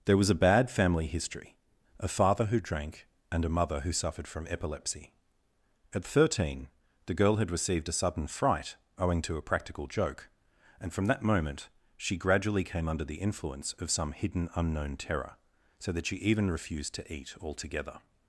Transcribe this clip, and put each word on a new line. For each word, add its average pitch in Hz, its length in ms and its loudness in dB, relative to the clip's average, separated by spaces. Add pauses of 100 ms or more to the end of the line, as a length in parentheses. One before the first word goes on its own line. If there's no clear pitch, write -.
There 101 120 6
was 101 140 6
a 87 140 4
bad 113 260 6
family 87 340 4
history - 500 -8 (480)
a - 40 -4
father 101 380 4
who 110 140 0
drank, 78 460 -6 (260)
and 82 140 2
a 82 100 0
mother 78 260 0
who 85 100 -2
suffered 78 360 -4
from 82 220 -8
epilepsy. 80 640 -6 (800)
At 95 100 -2
thirteen 76 680 2 (360)
the 92 80 -4
girl 101 220 6
had 104 160 0
received 85 360 0
a 85 120 -2
sudden 87 260 0
fright 87 500 0 (220)
owing 87 240 2
to 80 160 -4
a 73 60 -8
practical - 420 -4
joke, - 440 -4 (500)
and 87 120 -8
from 98 140 0
that 123 160 0
moment 87 480 0 (260)
she - 220 -4
gradually 98 460 2
came 82 260 -2
under 78 160 -2
the 76 160 -8
influence 78 520 -4
of - 180 -6
some 76 240 -2
hidden 87 420 -2
unknown 76 400 0
terror - 400 -4 (420)
so - 140 -4
that 82 140 -2
she - 100 -4
even 104 340 2
refused 80 440 -4
to - 200 -10
eat 69 280 -12
altogether. 73 580 -8 (280)